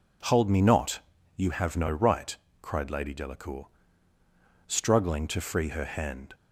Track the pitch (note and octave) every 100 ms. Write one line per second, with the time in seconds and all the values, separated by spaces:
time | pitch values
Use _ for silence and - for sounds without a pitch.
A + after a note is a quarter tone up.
0 | _ _ - A#2+ G#2 F#2+ G2 A2+ - -
1 | _ _ _ - F#2 - F2+ F2 D#2+ D#2
2 | A2+ D#2+ - - _ _ - D#2+ B1+ C#2+
3 | D2 C#2 C#2 C#2+ - C2+ C#2+ _ _ _
4 | _ _ _ _ _ _ _ - - A2
5 | F2+ D2+ D#2+ - - F#2 D#2 D#2 C#2 -
6 | D2+ C2 C#2 - _